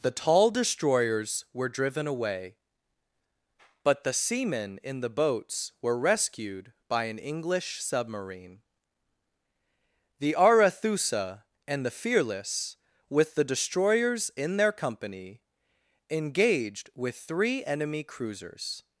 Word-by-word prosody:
The - - +1
tall 165 - +5
destroyers 125 - +1
were 130 +1 -3
driven 135 +4 -2
away, 105 -9 -4 1.3
but 140 0 +3
the 130 - -1
seamen 155 - -1
in 135 -1 -8
the 120 -1 -4
boats 150 +6 -1
were 120 0 0
rescued 115 - 0
by 115 0 0
an 110 -1 -7
English 165 +6 -4
submarine. 95 -4 -6 1.6
The 145 +2 0
Arethusa 190 - +4 0.2
and 140 -2 -3
the 120 - -1
Fearless, 120 - -1 0.3
with 155 +2 +2
the 150 - +4
destroyers 215 - +2
in 150 +8 -3
their 210 +1 +5
company, 105 - -8 0.7
engaged 155 - +1
with 125 -1 -5
three 225 +10 -1
enemy 150 +1 -3
cruisers. 110 -8 -8
140 Hz, 105 wpm, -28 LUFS, 110-180 Hz, 1.6 s, tall